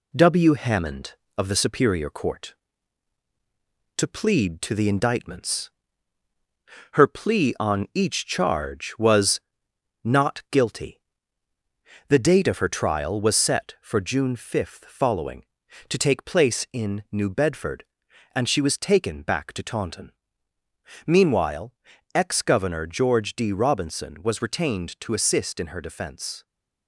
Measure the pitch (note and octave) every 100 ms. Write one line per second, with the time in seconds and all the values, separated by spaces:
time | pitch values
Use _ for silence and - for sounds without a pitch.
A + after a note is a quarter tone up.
0 | _ C3 E3+ F3 E3 C#3+ B2 G#2 D#2+ C2+
1 | - - _ - F#2+ G2+ B2 - B2 F2
2 | C#2+ - F2 C2+ - _ _ _ _ _
3 | _ _ _ _ _ _ _ _ _ -
4 | D3+ - G#3+ F#3 F#2+ E2 - G#2 G#2 G2+
5 | A#2 A#2+ - F2 - - - _ _ _
6 | _ _ _ _ _ _ _ - - -
7 | C#3 - - A3+ C3 - G#2+ G2+ G2+ -
8 | F#3 - - - - D#2 C#2+ C#2 - -
9 | A2 G#2 G2 - _ _ _ _ _ _
10 | A2+ C#3 C#3+ - _ C#3 A#2 - - _
11 | _ _ _ _ _ _ _ _ _ -
12 | _ C#3+ A#2 F#3 E3+ F#2+ F2+ - G2 D2+
13 | D2 G#2 G#2+ - - C3+ - - - A2
14 | F#2 C3+ C3 A#2+ - D3+ G2 - - -
15 | C3 G2 C#2 B1 _ _ _ - - C3+
16 | C#3+ C3+ - F#3 C3+ - - B2 G#2+ G2+
17 | - G#2 G2+ F#2+ D#3 C3+ D#2 C2 - _
18 | _ _ _ C3+ A#2+ - C#3 - - G3
19 | G2 D2 D2 E2+ - - - A2+ F#2 -
20 | - _ _ _ _ _ _ _ _ -
21 | - F3 F3+ G#2+ D#2 D2 A2+ _ _ _
22 | _ D#3+ F#3 - - A#2+ F#2+ E2 E2 E2+
23 | B2+ A#2+ G2 - A2 F#2+ B2+ C#3+ D#2+ -
24 | C#2 D2 G2 G#2+ A#2 - E3 G2 E2+ -
25 | - G#2+ - D#3+ - - E2 F2+ D#2 -
26 | E2 C2+ - - _ _ _ _